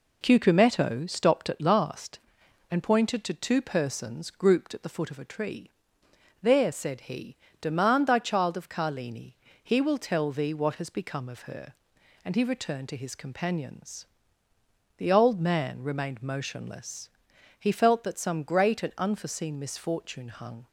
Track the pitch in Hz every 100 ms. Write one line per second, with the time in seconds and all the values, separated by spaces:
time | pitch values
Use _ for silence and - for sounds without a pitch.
0 | _ _ - 247 - 170 240 - 131 117
1 | 175 - 175 - - - 156 214 156 -
2 | - - _ _ _ _ _ 175 - 220
3 | 220 240 - 165 - 254 - 180 139 -
4 | 113 120 170 _ 190 175 - - 170 -
5 | 156 135 - - 202 - - _ _ _
6 | _ _ _ _ 208 277 208 - 151 131
7 | - - - - _ _ 160 160 208 269
8 | 269 240 - 202 180 175 - - 160 139
9 | 120 117 127 _ _ _ - 240 285 294
10 | - 170 151 135 147 156 151 - 170 -
11 | - 147 123 123 - - - - _ _
12 | _ _ 180 185 247 254 - 139 135 135
13 | 131 - 135 127 175 175 127 - - -
14 | - _ _ _ _ _ _ _ _ _
15 | 170 196 240 202 165 170 131 123 135 143
16 | 139 123 135 135 - 139 120 - - -
17 | - _ _ _ - _ 208 202 233 233
18 | 202 - 190 165 143 175 208 220 160 -
19 | 214 208 160 - 160 147 139 - - 165
20 | - - 123 - 120 117 120